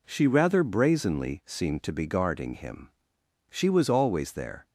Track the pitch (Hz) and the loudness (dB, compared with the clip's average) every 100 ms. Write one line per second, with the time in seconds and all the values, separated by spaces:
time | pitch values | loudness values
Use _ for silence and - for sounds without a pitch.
0 | - - 143 139 175 185 143 101 139 160 | -12 0 4 4 4 2 0 2 2 2
1 | 110 76 65 71 - - 85 73 - 80 | 0 -2 -4 -8 -10 -4 -2 -2 -4 -6
2 | 78 95 90 71 62 62 65 - - _ | -2 -2 -2 -4 -8 -8 -12 -14 -18 _
3 | _ _ _ _ _ - 185 185 135 123 | _ _ _ _ _ -2 2 4 4 2
4 | 135 85 69 - 60 - _ | 2 0 -4 -6 -8 -10 _